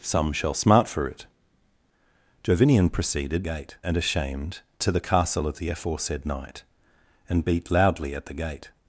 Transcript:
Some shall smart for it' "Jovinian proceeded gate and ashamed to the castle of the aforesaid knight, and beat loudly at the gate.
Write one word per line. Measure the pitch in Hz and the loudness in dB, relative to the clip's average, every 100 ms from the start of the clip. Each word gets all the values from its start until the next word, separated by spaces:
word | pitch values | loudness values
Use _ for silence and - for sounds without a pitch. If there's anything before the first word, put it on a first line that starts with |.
Some | - 90 78 | 0 0 0
shall | 76 78 | -2 -4
smart | - 107 110 113 | 0 6 6 4
for | - 67 | -4 -6
it' | - - _ _ _ _ _ _ _ _ _ _ _ | -8 -20 _ _ _ _ _ _ _ _ _ _ _
"Jovinian | - 90 139 123 87 | -2 4 6 6 4
proceeded | - - 73 71 85 92 | 2 -2 -4 -4 -4 -4
gate | 78 69 - | -8 -10 -8
and | 90 85 | -2 -2
ashamed | - - 69 67 78 - _ _ | 0 -2 -4 -6 -8 -12 _ _
to | - | -2
the | 87 | -2
castle | - 92 85 - 76 | 2 0 2 -2 -2
of | - | -4
the | 85 | -8
aforesaid | 82 85 78 - 73 | -6 -6 -6 -6 -6
knight, | 76 69 67 - _ _ _ _ _ _ _ | -4 -6 -10 -16 _ _ _ _ _ _ _
and | 87 | -2
beat | 82 85 - | 0 -2 0
loudly | 90 95 82 71 | 4 4 2 -6
at | 69 - | -8 -10
the | 71 | -8
gate. | 80 71 - _ | -8 -8 -16 _